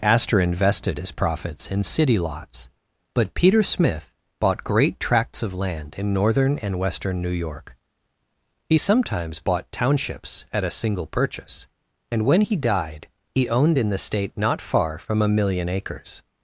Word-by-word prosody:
Astor 110 -1 +4
invested 95 +3 +2
his - - -4
profits - - -3
in 100 +1 -1
city 130 -1 +5
lots, 75 -7 -6 0.4
but - - 0
Peter 195 +5 +5
Smith 135 - +1 0.3
bought - - +1
great - - +1
tracts 120 0 +1
of 100 -4 -4
land 85 -6 -6
in 100 0 -3
northern 125 +8 +2
and 100 -4 -4
western 95 0 -2
New 90 - -3
York. 85 -5 -6 0.9
He 160 - +4
sometimes 90 - +2
bought 90 +1 -2
townships 135 +2 -1
at - - -1
a - - -2
single 100 -7 0
purchase, - - -3 0.4
and 110 -2 -1
when 195 - +5
he 215 +1 +2
died 85 - -2 0.3
he 130 -2 +1
owned 140 +6 +3
in 115 -5 +1
the 100 - -1
State 100 0 -1
not - - 0
far 80 -1 -1
from 110 +3 -2
a 105 - +2
million 95 -4 0
acres. 95 +2 -7
100 Hz, 160 wpm, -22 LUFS, 90-120 Hz, 0.9 s, city